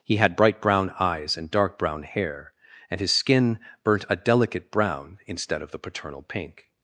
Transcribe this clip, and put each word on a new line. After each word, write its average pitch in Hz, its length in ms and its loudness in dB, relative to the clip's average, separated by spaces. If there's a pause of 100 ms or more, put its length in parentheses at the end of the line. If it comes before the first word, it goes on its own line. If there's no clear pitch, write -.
He 107 140 2
had 98 180 4
bright 107 260 4
brown 98 380 2
eyes 82 380 -2
and 82 140 -10
dark 101 260 0
brown 76 260 -4
hair, 73 500 -8 (360)
and 90 120 -6
his 95 120 -2
skin 123 480 2 (240)
burnt 104 240 2
a 101 80 2
delicate 117 560 2
brown 90 540 -2
instead 80 360 -6
of 73 100 -12
the - 60 -10
paternal 73 440 -12
pink. - 480 -10 (140)